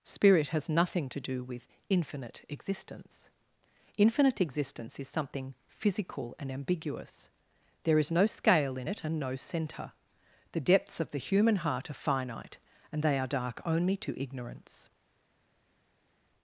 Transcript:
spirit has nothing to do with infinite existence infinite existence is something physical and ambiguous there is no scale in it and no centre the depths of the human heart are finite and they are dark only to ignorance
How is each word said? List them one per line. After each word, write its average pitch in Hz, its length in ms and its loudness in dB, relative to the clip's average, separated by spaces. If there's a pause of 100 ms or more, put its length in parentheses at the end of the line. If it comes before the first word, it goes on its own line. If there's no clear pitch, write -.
spirit 185 440 6
has 156 200 -2
nothing 160 420 2
to 135 120 -6
do 127 220 -4
with 123 240 -10 (200)
infinite 147 640 -2
existence - 800 -10 (680)
infinite 226 440 4
existence 143 580 -2
is 135 80 -6
something 135 460 -4 (140)
physical - 720 -4
and 135 120 -4
ambiguous 143 800 -4 (540)
there 156 160 6
is 147 100 2
no 170 160 6
scale 147 540 2
in 127 100 -4
it - 160 -4
and 160 160 -2
no 135 160 -2
centre 147 560 -6 (640)
the 147 80 -2
depths 180 400 2
of 139 100 -2
the 147 80 -4
human 208 380 2
heart 147 340 -2
are - 100 -12
finite 127 580 -2 (340)
and 151 100 -2
they 143 160 4
are 131 80 0
dark 123 380 -2
only 175 320 0
to - 260 -6
ignorance 123 680 -10 (1500)